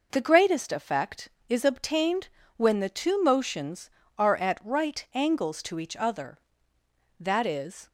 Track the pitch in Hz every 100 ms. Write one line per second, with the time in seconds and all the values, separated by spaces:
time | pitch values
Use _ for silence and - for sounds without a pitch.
0 | _ 269 254 330 392 311 - 147 - 139
1 | 185 - - _ _ 233 277 262 - 311
2 | 320 370 - _ _ - 226 208 190 -
3 | 339 403 330 262 247 170 143 180 - _
4 | _ - 208 190 190 - 208 277 311 -
5 | - 254 294 320 156 156 - 165 160 -
6 | 226 190 127 - _ _ _ _ _ _
7 | _ _ 180 208 226 147 143 - -